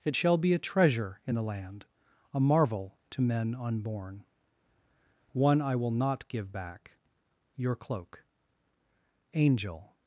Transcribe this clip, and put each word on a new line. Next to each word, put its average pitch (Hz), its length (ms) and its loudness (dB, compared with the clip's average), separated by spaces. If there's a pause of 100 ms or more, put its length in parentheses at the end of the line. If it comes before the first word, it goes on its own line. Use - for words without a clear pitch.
It 147 140 -2
shall 175 220 4
be 175 160 2
a 170 60 2
treasure 117 680 2
in 120 80 -4
the 117 100 -2
land, 101 440 -8 (480)
a 139 60 0
marvel 135 580 2 (140)
to 131 100 -2
men 117 360 0
unborn. 107 640 -6 (1080)
One 143 300 4
I 135 140 -2
will 120 160 -2
not 131 360 -2
give 101 240 -6
back 90 400 -12 (640)
your 123 200 -2
cloak. - 460 -10 (1120)
ANGEL. 104 580 0 (140)